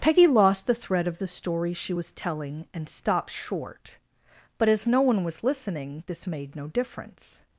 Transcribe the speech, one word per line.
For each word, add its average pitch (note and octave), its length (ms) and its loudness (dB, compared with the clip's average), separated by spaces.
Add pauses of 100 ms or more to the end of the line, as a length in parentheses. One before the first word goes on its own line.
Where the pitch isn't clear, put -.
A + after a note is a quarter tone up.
Peggy D#4+ 240 8
lost G#3 400 6
the A#3+ 80 2
thread F3+ 340 0
of E3+ 120 -4
the F#3+ 80 -4
story E3+ 460 -2
she - 200 -6
was F3 220 -4
telling D3+ 600 -6
and D#3 140 -8
stopped - 420 -2
short, - 680 -8 (600)
but A3 120 4
as A3 180 2
no B3 140 4
one A3+ 240 2
was - 180 -6
listening, D#3 640 -4
this - 180 -8
made C#3+ 300 -6
no D3 120 -8
difference. - 760 -8 (160)